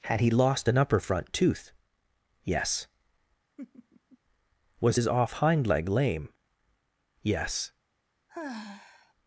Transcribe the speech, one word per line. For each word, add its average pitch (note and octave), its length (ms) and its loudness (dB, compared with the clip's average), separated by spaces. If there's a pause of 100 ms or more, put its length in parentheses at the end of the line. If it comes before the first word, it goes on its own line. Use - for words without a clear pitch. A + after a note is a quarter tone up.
"Had A2+ 140 -2
he A#2 120 4
lost B2+ 380 2
an A#2 100 4
upper C3+ 200 4
front - 360 -2
tooth?" - 400 0 (720)
"Yes." - 420 -4 (1900)
"Was A#2 160 2
his A#2+ 120 2
off A#2+ 280 0
hind D3+ 320 2
leg E2+ 240 0
lame?" G2 400 0 (920)
"Yes." - 520 -4 (1500)